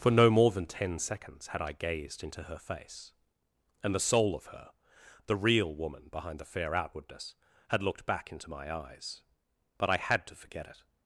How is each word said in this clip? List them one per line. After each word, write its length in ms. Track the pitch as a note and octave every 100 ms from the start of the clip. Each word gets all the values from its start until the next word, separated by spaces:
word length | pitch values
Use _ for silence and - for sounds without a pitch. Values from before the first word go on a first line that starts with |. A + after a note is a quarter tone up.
For 80 | B2+
no 220 | A#2 A#2
more 180 | A2 A#2
than 160 | G2
ten 320 | F2 - F#2+ E2+
seconds 500 | - G#2 - C#2 -
had 140 | F2
I 120 | D2+
gazed 500 | D2+ E2+ D#2+ C#2+ -
into 180 | D#2 D#2+
her 140 | D#2+ E2
face, 560 | - E2+ - - - _ _ _ _ _ _ _
and 100 | G#2
the 60 | F#2+
soul 340 | - A#2+ G#2+
of 140 | D#2 -
her, 240 | - - _ _ _ - - -
the 80 |
real 400 | G#2+ G#2+ A2+ F2
woman 320 | D2+ D#2+ C#2 D2
behind 300 | D#2+ E2 D#2
the 60 |
fair 280 | - F#2 D#2+
outwardness, 600 | F2 D#2+ D#2 - - - - _ _ _
had 160 | G#2+
looked 240 | F#2+ - -
back 240 | F#2 -
into 180 | E2 D#2+
my 240 | D2 C#2+
eyes; 480 | D#2+ C2 C2 - - _ _ _ _ _ _
but 140 | F#2
I 60 | F#2
had 280 | - A#2
to 100 | -
forget 300 | - - E2
it. 160 | - - _ _